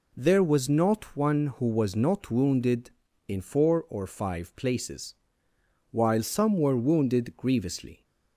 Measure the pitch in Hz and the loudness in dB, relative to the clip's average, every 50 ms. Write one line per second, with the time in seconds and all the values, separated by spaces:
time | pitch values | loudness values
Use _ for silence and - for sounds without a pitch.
0 | _ _ _ 127 123 156 190 196 185 156 147 143 127 135 147 151 170 196 214 208 | _ _ _ -2 2 2 4 4 4 4 2 2 2 2 2 2 4 2 0 0
1 | - - - 139 143 147 147 147 147 143 123 - 123 117 110 113 110 101 92 107 | -4 -12 -4 -2 0 0 2 0 -2 -2 -4 -2 -2 0 2 0 0 0 0 0
2 | 120 160 202 - - - 113 120 135 143 135 127 117 123 123 120 120 - _ _ | 0 0 0 -2 -4 -2 0 2 2 2 2 2 2 0 0 0 -4 -14 _ _
3 | _ _ _ _ _ - 98 95 92 - - 143 151 160 165 165 - _ - 104 | _ _ _ _ _ -6 -6 -6 -6 -2 0 2 2 2 2 0 -2 _ -8 -8
4 | 95 - - - 110 95 87 85 87 - _ - - 127 127 120 - - 71 - | -8 -8 -8 -6 -6 -4 -4 -6 -8 -10 _ -6 -4 -4 -4 -4 -6 -10 -12 -12
5 | - - - _ _ _ _ _ _ _ _ _ _ _ _ _ _ _ - 113 | -14 -16 -18 _ _ _ _ _ _ _ _ _ _ _ _ _ _ _ -2 0
6 | 113 113 110 110 110 - - - 214 220 208 180 147 139 135 120 113 139 165 160 | 2 2 2 0 -2 -2 -2 0 0 2 2 2 2 2 2 2 2 2 2 2
7 | 143 123 123 123 120 - - - - 127 131 117 92 87 - - - 58 - _ | 2 2 0 0 -2 -4 -12 -6 -2 0 0 0 -2 -4 -10 -10 -14 -16 -18 _
8 | _ _ _ _ _ _ _ | _ _ _ _ _ _ _